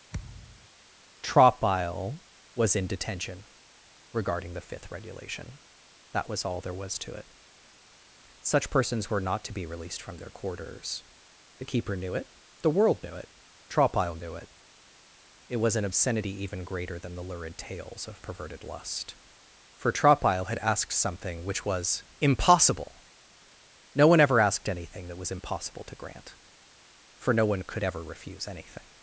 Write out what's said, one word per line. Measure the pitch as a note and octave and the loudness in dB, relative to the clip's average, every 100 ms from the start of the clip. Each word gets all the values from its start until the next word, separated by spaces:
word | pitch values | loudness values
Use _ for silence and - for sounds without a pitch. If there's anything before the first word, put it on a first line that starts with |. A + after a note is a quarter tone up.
| - - - - - - - - - - - - | -8 -8 -8 -16 -18 -20 -20 -20 -20 -20 -20 -12
Tropile | - D3+ B2+ - A2 F#2 F2 F2+ F#2+ D#3 - - - | 4 8 8 8 2 2 0 -2 -6 -6 -14 -20 -10
was | - A2 | 2 4
in | G2+ F#2 | 4 0
detention | F#2+ - F#2+ - F2+ - - - - - - - | -2 -4 -4 -8 -10 -16 -20 -20 -20 -20 -20 -6
regarding | A2+ G2 F2 F2 | -2 0 -2 -4
the | F2 | -10
Fifth | - - - | -8 -12 -10
Regulation. | F#2 G#2 F2+ G2+ - - C#3 - - - - - | -12 -10 -12 -10 -10 -10 -16 -20 -20 -20 -20 -4
That | G#2 - | -4 -2
was | G#2+ | -4
all | F#2+ F2+ | -4 -4
there | F2+ | -6
was | F#2 F#2+ - | -8 -6 -8
to | - | -8
it. | - - - - - - - - - - - - - | -12 -14 -20 -20 -20 -20 -20 -20 -20 -20 -20 -20 -10
Such | - C#3+ - | 0 0 2
persons | C3+ A#2+ A2+ G2+ | 0 2 -2 -2
were | G#2 | -2
not | F#2+ G2+ | 0 -2
to | - | -4
be | G2+ | -8
released | E2 E2+ E2 - | -6 -8 -8 -10
from | - F2 | -10 -12
their | F2+ | -14
quarters. | - G2 F2 E2 - - - - - - - - - | -8 -8 -6 -10 -10 -10 -10 -12 -20 -20 -20 -20 -14
The | B2+ | -2
Keeper | B2 A2 F#2+ | -2 -2 -4
knew | F#2 | -2
it, | A2+ - - - - | -4 -6 -18 -20 -2
the | D#3+ | 2
world | E3 G#3+ - | 4 4 2
knew | E2 F2+ | -4 -10
it, | - - - - - | -12 -18 -20 -20 -2
Tropile | - C3+ A2 F2 E2 | 2 4 4 0 -2
knew | E2+ E2 | -8 -10
it. | E2 - - - - - - - - - - | -12 -20 -20 -20 -20 -20 -20 -20 -20 -20 -6
It | B2 | 0
was | A2 G#2 | 2 2
an | |
obscenity | G2+ - C3 A2+ G2 G2 | 0 0 2 0 -2 -4
even | G2 F#2+ | -6 -6
greater | F2 F#2 F2 F2 | -6 -6 -6 -8
than | F2+ F2+ | -8 -8
the | |
lurid | F2+ F2 E2 - | -8 -8 -8 -10
tales | - F2+ E2 - - | -10 -10 -10 -10 -12
of | F#2+ | -10
perverted | - E2+ D#2+ C#2+ | -10 -8 -10 -10
lust, | D2+ D#2+ - - - - - - - - - - | -10 -10 -8 -8 -10 -16 -20 -20 -20 -20 -20 -2
for | B2 | -2
Tropile | - C#3+ D3 A#2 F#2 F#2 | 4 6 6 4 2 -2
had | A2+ | -2
asked | G#2+ G#2+ - | 0 0 -2
something | - G2 F2 F#2+ E2+ | -2 -2 -4 -8 -6
which | F2+ F#2+ | -4 -4
was | G#2 F#2 F2 - - - | -2 -2 -2 -4 -8 0
impossible! | C#3+ C3 - F3 - F#2 - - - - - - - - - - - | 2 4 8 8 6 2 -4 -14 -20 -20 -20 -20 -20 -20 -20 -20 -6
No | - D3+ | 6 8
one | E3+ | 10
ever | C#3 B2 | 8 8
asked | G#2 - - | 6 4 -2
anything | F2 E2+ - F2 | -4 -6 -10 -10
that | F2 | -8
was | F2+ | -6
impossible | F#2+ - F#2+ - - | -6 -4 -6 -6 -12
to | - - | -14 -12
grant, | - - - - - - - - - - - | -12 -14 -18 -20 -20 -20 -20 -20 -20 -20 -20
for | - - | -4 2
no | A2+ G#2+ | 4 4
one | F#2+ | 2
could | - A2 | -2 -2
ever | F#2+ E2+ | -2 -2
refuse | D#2+ - - F#2 - | -10 -10 -12 -10 -10
anything. | F2+ - - - - | -10 -14 -18 -18 -20